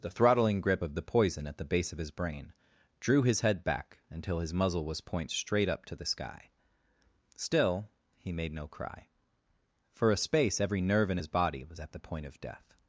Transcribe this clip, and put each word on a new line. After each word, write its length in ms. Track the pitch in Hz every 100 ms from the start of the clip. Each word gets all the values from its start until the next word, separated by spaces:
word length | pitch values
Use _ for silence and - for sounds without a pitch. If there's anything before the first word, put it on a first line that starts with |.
The 80 | 95
throttling 520 | - 120 120 110 98
grip 220 | 95 92
of 140 | 82 78
the 60 |
poison 440 | - 120 98 80 73
at 120 | -
the 80 | 76
base 260 | 87 90
of 60 | -
his 140 | 76
brain 420 | - 87 76 67 - _ _ _ _
drew 220 | - 139
his 200 | 123 110
head 220 | 110 92
back 360 | 85 65 - - _
until 300 | 80 82 85
his 140 | 80
muzzle 320 | 87 95 85 78
was 160 | 78
point 280 | - 87 80
straight 400 | - - 104 95
up 160 | - -
to 100 | -
the 100 | -
sky. 440 | - 127 - - _ _ _ _ _ _ _ _ -
Still 520 | - 160 107 90 107 _ _ _
he 140 | 92
made 220 | 82 82
no 140 | 78 73
cry. 400 | - - - - _ _ _ _ _ _ _ _
For 180 | _ 113
a 60 | 101
space 440 | - 156 117 -
every 200 | 98 98
nerve 280 | 92 104 98
in 80 |
his 120 | 90 82
body 380 | 90 87 69
was 160 | 71 85
at 140 | 78
the 60 | -
point 260 | - 80
of 140 | 71 -
death. 340 | 62 - _ _